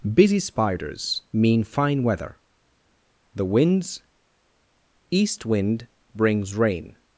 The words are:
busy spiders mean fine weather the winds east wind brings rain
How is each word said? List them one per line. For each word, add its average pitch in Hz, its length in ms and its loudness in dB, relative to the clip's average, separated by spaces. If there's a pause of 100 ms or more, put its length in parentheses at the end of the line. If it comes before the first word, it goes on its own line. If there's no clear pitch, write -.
busy 190 360 4
spiders 90 800 -4 (100)
mean 113 320 4
fine 143 380 -2
weather 104 360 -4 (960)
the 101 100 -2
winds 165 560 0 (1080)
east 175 340 -2
wind 110 420 -2 (280)
brings 107 400 -2
rain 101 440 -2 (200)